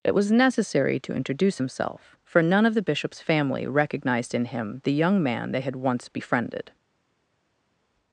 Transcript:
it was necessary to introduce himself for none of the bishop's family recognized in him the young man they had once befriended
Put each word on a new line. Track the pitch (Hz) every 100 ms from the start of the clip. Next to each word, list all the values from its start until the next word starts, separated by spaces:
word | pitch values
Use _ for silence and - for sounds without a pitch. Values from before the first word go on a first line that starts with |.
it | -
was | 135 208
necessary | 226 262 247 196 147 135 135
to | -
introduce | 127 135 139 196 -
himself | 131 - - - - _
for | _ 175
none | 165 190
of | 226
the | 220
bishop's | 180 147 - -
family | - 156 139 123 120
recognized | 139 151 143 131 120 120
in | 120
him | 120 120 104 127
the | -
young | 143 170 202
man | 139 113 120
they | 127
had | 135
once | 131 131 123 -
befriended | 120 - 127 113 - - _ _ _ _ _ _ _ _ _ _ _ _ _ _